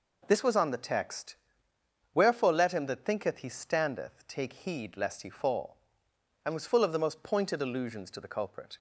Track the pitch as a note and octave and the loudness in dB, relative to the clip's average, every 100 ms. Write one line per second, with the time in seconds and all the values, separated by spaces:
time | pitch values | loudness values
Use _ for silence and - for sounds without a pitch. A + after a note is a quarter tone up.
0 | _ _ - G3+ B3+ G#3+ D#3+ A#2+ - A#2 | _ _ 2 4 4 2 0 -2 -2 -2
1 | - - - - _ _ _ _ _ _ | -2 -10 -14 -20 _ _ _ _ _ _
2 | _ D3+ G#3+ A#3 G3+ D#3+ F3 E3+ C#3 B2+ | _ 6 6 6 4 6 4 2 -2 -4
3 | - G#3+ F3+ - B2+ - - D#3+ D#3 B2+ | -2 0 -2 -2 -10 -12 -2 0 0 -2
4 | - _ - - C3 - - D#3+ G#2+ G2+ | -10 _ -10 -6 -6 -6 -8 -6 -8 -4
5 | G2+ - G2 - C#3 A2+ - _ _ _ | -4 -4 -14 -4 -2 -2 -6 _ _ _
6 | _ _ _ _ D3 D#3+ - A#3+ G3 D#3+ | _ _ _ _ -6 -6 2 2 4 2
7 | D#3 - - G#3 G3 D#3+ C3+ B2+ B2 A2 | -2 -4 -2 -2 0 -2 -2 -2 -4 -6
8 | F#2 - - - G2+ - - - | -12 -14 -8 -6 -6 -8 -14 -18